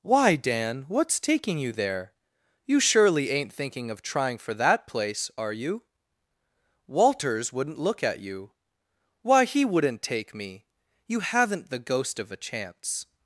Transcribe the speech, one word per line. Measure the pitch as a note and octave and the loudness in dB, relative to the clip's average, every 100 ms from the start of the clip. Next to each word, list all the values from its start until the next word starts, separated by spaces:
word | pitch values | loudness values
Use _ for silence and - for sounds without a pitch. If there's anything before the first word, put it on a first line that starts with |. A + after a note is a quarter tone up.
"Why, | F3+ C4+ B3 | 4 4 6
Dan, | D3+ B2+ A#2 A2+ B2+ C#3 | 4 0 0 -2 -4 -4
what's | A3+ E4 - | -2 0 -2
taking | - D#4 A#3 D#3+ | 0 0 0 -2
you | C3 | -2
there? | A2 G2 F#2+ F#2 _ _ _ _ _ | -2 -2 -2 -8 _ _ _ _ _
You | - C#4 | 0 2
surely | - A3 G#3 D#3 C3 | 4 6 6 4 0
ain't | C#3 C#3 | -2 -4
thinking | - C#3 B2+ A#2+ | -8 -8 -6 -8
of | G#2+ | -8
trying | - D3 C3 A#2 | -4 -2 -2 -4
for | - | -8
that | A2 C3 G#3+ - | 0 4 4 0
place, | A#2+ G#2 G#2+ - - | -2 -2 -4 -8 -6
are | G#2+ | -6
you? | A2 C#3 A3 _ _ _ _ _ _ _ _ _ _ - | -4 -6 -6 _ _ _ _ _ _ _ _ _ _ -6
Walters | C#3 B3 C4+ C#3+ A2 A#2 | 2 2 4 -2 -2 -4
wouldn't | B2 C#3+ C#3+ | -4 -6 -2
look | E3 A3+ | -4 -2
at | A#2+ - | -4 -4
you. | G2 F#2+ G2+ _ _ _ _ _ _ _ | -10 -10 -12 _ _ _ _ _ _ _
Why, | A3+ C4 | 2 4
he | B3 C#4+ | 4 2
wouldn't | C4 F3 C#3+ A2+ | 2 2 2 -2
take | - A#2 G#2+ | -4 -4 -4
me! | G#2+ G2+ F#2+ _ _ _ _ - | -12 -12 -14 _ _ _ _ -6
You | A3+ | -4
haven't | F3+ A#3 A#3+ F#3+ - | -2 0 0 0 -6
the | B2 | -10
ghost | A#2+ C3 C3+ - | -2 -2 -2 -6
of | G#2 | -8
a | G2 | -10
chance." | - A#2 F#2+ - - - - _ | -8 -8 -8 -10 -8 -8 -10 _